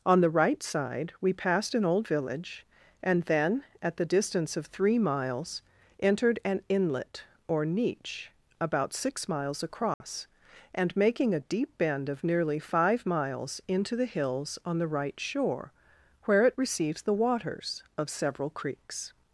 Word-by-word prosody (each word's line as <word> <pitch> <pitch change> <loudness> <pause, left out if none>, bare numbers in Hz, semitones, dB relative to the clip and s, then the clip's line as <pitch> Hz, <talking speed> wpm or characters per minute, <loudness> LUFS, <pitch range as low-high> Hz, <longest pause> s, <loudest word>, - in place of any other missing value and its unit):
On 185 0 +7
the 170 -2 +6
right 170 - +4
side 155 +2 -3
we 185 0 +3
passed 190 +4 +1
an 225 -5 +3
old 185 +6 +2
village, 150 +2 -3 0.4
and 180 -2 +3
then, 165 - +2 0.2
at 170 0 -2
the 175 - +1
distance 180 -2 +1
of 165 -1 -4
three 205 +5 +3
miles, 140 - -1 0.4
entered 205 +4 +4
an 195 0 0
inlet 180 -10 0 0.2
or 155 -2 +1
niche, 185 +9 -2 0.3
about - - 0
six 265 0 -2
miles 140 -1 -3
across, 165 - -4 0.5
and 180 -1 0
making 220 - +4
a 155 - +1
deep 235 - -3
bend 145 -5 0
of 140 +1 -5
nearly 170 -3 +2
five 175 +10 +3
miles 135 -6 -2
into 195 +5 0
the 250 +1 +1
hills 145 - -3
on 170 -1 -2
the 170 -1 0
right 140 -2 -3
shore, 280 -3 -2 0.5
where 205 +2 +7
it 255 - +6
receives 175 - -1
the 210 - +2
waters 235 +2 -1
of 150 0 -2
several 140 -2 -2
creeks. - - -7
175 Hz, 155 wpm, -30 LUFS, 150-205 Hz, 0.5 s, On